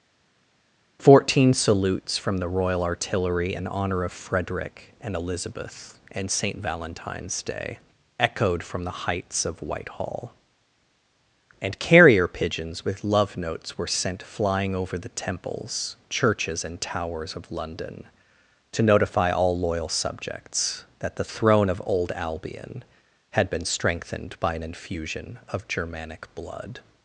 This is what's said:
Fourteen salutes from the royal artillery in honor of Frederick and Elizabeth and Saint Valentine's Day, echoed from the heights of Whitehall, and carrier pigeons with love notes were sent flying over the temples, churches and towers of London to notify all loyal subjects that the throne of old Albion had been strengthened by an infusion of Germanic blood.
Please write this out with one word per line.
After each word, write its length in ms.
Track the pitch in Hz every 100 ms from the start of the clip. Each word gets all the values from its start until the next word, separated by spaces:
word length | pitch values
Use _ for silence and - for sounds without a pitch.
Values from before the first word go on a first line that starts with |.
| _ _ _ _ _ _ _ _ _ _
Fourteen 540 | - 139 139 147 131
salutes 640 | 123 - 98 95 95 - -
from 220 | - 95
the 80 | 87
royal 340 | 92 92 90
artillery 720 | 87 85 - 98 90 87 90
in 120 | 92 92
honor 360 | 95 98 92
of 100 | 90
Frederick 840 | - - 95 87 90 80 - - _
and 140 | 110
Elizabeth 840 | 87 87 87 - - - - - - -
and 200 | 98 95
Saint 300 | - 104 -
Valentine's 800 | 98 82 82 87 - 90 92 -
Day, 380 | - - 50 - _ _ _ -
echoed 440 | 117 - 107 85
from 220 | - 92
the 220 | 87 - -
heights 400 | 90 - - -
of 160 | 82
Whitehall, 720 | 76 - - - - - - _ _ _ _ _ _ _ _ _ _ _ _ _
and 200 | 101 -
carrier 480 | - 170 165 101 87
pigeons 580 | - 85 - 82 85
with 180 | 95 95
love 320 | 104 104 101
notes 440 | 98 82 - - -
were 80 | 87
sent 340 | - 95 90
flying 540 | - - 101 95 98
over 240 | 95 92 90
the 100 | -
temples, 880 | - - 92 - - - - - - _
churches 520 | - 120 101 - 82
and 200 | 82 85
towers 520 | - 90 85 82 80
of 160 | - -
London 540 | 82 80 80 - - - _ _ _ _ _ _
to 120 | -
notify 480 | 110 104 98 - 90
all 280 | 90 90 87
loyal 300 | 87 85 80
subjects 960 | - 80 - - - - - - - - _
that 180 | 87 -
the 80 |
throne 460 | 95 - 110 107 98
of 100 | 87 -
old 260 | 95 90
Albion 720 | 92 82 80 - - - 127 - _ _ _ _
had 180 | - 92
been 160 | 82
strengthened 720 | 85 - 101 85 - 82 82 -
by 140 | 90
an 100 | 82
infusion 760 | 80 80 - 85 78 - - 120 -
of 180 | 101 -
Germanic 600 | - 82 80 78 78 -
blood. 460 | - 85 - - 123 _ _